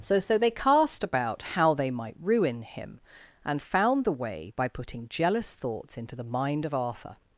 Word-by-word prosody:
So 200 - +4
so 205 +3 +4
they 235 +1 +4
cast 285 +6 +6
about 125 -4 -3
how 160 -3 +2
they 135 -2 -2
might 115 -2 -9
ruin 170 - 0
him, - - -15 0.5
and 145 -1 -3
found 230 - +1
the - - 0
way 110 - -8
by 130 0 -2
putting 120 -2 -13
jealous 180 - -1
thoughts 120 -3 -8
into 120 +1 -12
the 125 - -10
mind 135 +6 -4
of 155 - -6
Arthur. 120 -4 -6
140 Hz, 185 wpm, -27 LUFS, 120-195 Hz, 0.5 s, cast